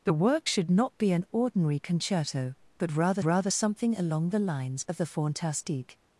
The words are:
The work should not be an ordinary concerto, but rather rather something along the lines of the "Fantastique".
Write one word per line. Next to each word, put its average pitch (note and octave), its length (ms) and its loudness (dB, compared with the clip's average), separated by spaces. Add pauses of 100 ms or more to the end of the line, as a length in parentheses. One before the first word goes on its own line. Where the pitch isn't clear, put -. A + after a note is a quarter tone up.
The F#3 100 2
work A3+ 360 2
should F3+ 240 0
not G3+ 260 4
be G3+ 140 2
an F3 220 2
ordinary F3+ 480 0
concerto, D3+ 720 -2 (240)
but D#3+ 160 -2
rather F#3 280 2
rather F#3 260 2
something G#3+ 480 0
along E3 340 0
the G#3 100 0
lines C3+ 480 -4
of F3 100 -6
the E3+ 80 0
"Fantastique". D3+ 960 -4 (200)